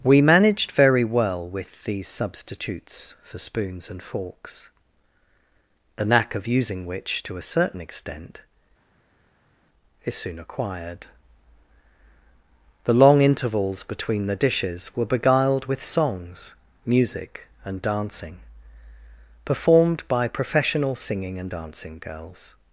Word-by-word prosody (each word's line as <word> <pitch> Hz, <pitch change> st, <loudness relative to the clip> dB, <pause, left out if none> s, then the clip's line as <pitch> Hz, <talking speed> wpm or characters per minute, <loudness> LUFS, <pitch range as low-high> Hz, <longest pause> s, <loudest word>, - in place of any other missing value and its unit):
We 135 Hz, +2 st, +8 dB
managed 185 Hz, +8 st, +6 dB
very 135 Hz, -3 st, +6 dB
well 110 Hz, -7 st, -1 dB
with 95 Hz, 0 st, -10 dB
these 100 Hz, -3 st, -5 dB
substitutes -, -, -6 dB
for -, -, -15 dB
spoons 95 Hz, -6 st, -5 dB
and 90 Hz, -3 st, -12 dB
forks, 95 Hz, -3 st, -9 dB, 1.3 s
the 105 Hz, -, -3 dB
knack 115 Hz, +1 st, +3 dB
of 100 Hz, +2 st, -6 dB
using 110 Hz, -7 st, -1 dB
which, 90 Hz, +2 st, -4 dB
to 90 Hz, -, -9 dB
a -, -, -9 dB
certain 165 Hz, -, 0 dB
extent, 85 Hz, -, -11 dB, 1.6 s
is -, -, -2 dB
soon 85 Hz, -2 st, -2 dB
acquired. 85 Hz, 0 st, -8 dB, 1.8 s
The 120 Hz, -, +3 dB
long 140 Hz, +3 st, +9 dB
intervals 110 Hz, -9 st, +1 dB
between 105 Hz, -3 st, -4 dB
the 100 Hz, -, -2 dB
dishes 95 Hz, -8 st, -1 dB
were 120 Hz, -2 st, -1 dB
beguiled 130 Hz, +3 st, +3 dB
with 135 Hz, 0 st, -4 dB
songs, 95 Hz, -, -1 dB, 0.3 s
music, 125 Hz, 0 st, -1 dB, 0.2 s
and 95 Hz, -1 st, -8 dB
dancing, 105 Hz, -5 st, -3 dB, 1.1 s
performed 165 Hz, 0 st, +4 dB
by 125 Hz, -2 st, +1 dB
professional 135 Hz, +2 st, 0 dB
singing 95 Hz, -5 st, -4 dB
and 95 Hz, 0 st, -8 dB
dancing 80 Hz, -2 st, -8 dB
girls. 80 Hz, +4 st, -11 dB
105 Hz, 115 wpm, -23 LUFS, 90-130 Hz, 1.8 s, long